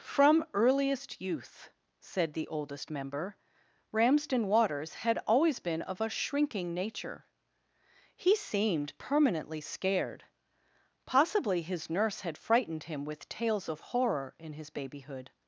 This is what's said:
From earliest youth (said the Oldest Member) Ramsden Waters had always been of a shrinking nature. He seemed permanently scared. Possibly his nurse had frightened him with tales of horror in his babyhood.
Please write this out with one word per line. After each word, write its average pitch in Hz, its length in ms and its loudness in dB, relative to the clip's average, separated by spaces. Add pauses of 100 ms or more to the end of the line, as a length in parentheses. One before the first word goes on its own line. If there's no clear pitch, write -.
From 302 420 6 (100)
earliest 269 680 2
youth 180 480 -6 (320)
(said 165 320 -2
the 160 140 -4
Oldest 143 440 -6
Member) 143 460 -4 (560)
Ramsden 240 560 2
Waters 180 580 0
had 233 220 2
always 294 320 4
been 165 240 -2
of - 180 -6
a 220 80 -2
shrinking 214 640 -2
nature. 175 520 -6 (880)
He 381 200 4
seemed 196 600 0
permanently 185 640 2
scared. 151 600 -2 (840)
Possibly 247 560 2
his 160 300 -6
nurse 202 300 -2
had 156 180 -6
frightened 196 460 0
him 143 200 -6
with 151 240 -10
tales 220 400 -2
of - 220 -8
horror 165 480 0
in 156 140 -10
his 151 180 -12
babyhood. 135 580 -10 (180)